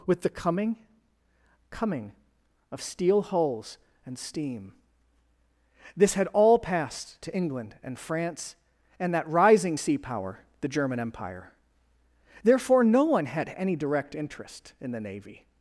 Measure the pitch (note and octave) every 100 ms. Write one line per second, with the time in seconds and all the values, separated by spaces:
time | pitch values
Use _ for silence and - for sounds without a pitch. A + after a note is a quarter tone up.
0 | - F3 F3+ - F3 F3 A3 A3+ _ _
1 | _ _ _ _ _ _ _ - A3 D3
2 | G#2 _ _ _ _ _ _ C3+ - -
3 | F3+ G3+ G3 F#3 D3+ A2+ - - _ _
4 | - B2+ - E3 C#3+ A#2+ G2 _ _ _
5 | _ _ _ _ _ _ _ _ - -
6 | G3 G3 F#3+ G#3 G#3+ A#3 G3 F3+ C3+ -
7 | - - - F#3 F3 B2+ A2 - B2+ B2
8 | - D#3+ E3+ D#3 - - _ _ _ _
9 | F3+ E3+ D#3 E3 G3+ A3 F3+ D3+ - C#3+
10 | B2 A2+ F#2+ G2+ _ _ D3 C#3+ C3+ B2
11 | A#2 - F#2 F#2 - _ _ _ _ _
12 | _ _ _ - G#3+ B3+ - B3+ A#3 A#3+
13 | D#4 A#3+ C#3 D#3+ - - F#3+ D#3+ C#3+ D3
14 | C3+ D3+ D3+ - - - - _ C3+ A#2
15 | G#2 G2 G2 G#2+ _ _